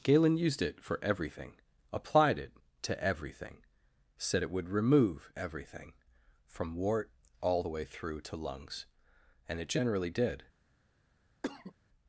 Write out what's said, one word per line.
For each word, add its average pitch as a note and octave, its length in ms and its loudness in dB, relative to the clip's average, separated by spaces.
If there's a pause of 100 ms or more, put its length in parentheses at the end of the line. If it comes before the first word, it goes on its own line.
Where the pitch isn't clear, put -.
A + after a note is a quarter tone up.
Galen D#3+ 340 6
used E3 240 0
it D#2+ 220 -4
for - 200 -4
everything, - 520 -2 (380)
applied D3 460 4
it C#2 140 -12 (300)
to - 200 -4
everything, D#2+ 600 -6 (540)
said - 260 0
it E2 100 -4
would F2 180 -4
remove G#2+ 680 4
everything, D#2 580 -10 (540)
from E2 280 -6
wart G#2 360 -2 (300)
all F2+ 220 2
the F2 100 -2
way D#2 160 -4
through D#2 360 -8
to - 160 -10
lungs C#2+ 480 -8 (600)
and E2+ 120 -4
it E2 100 -8
generally G2+ 400 0
did. A2+ 340 -2 (1700)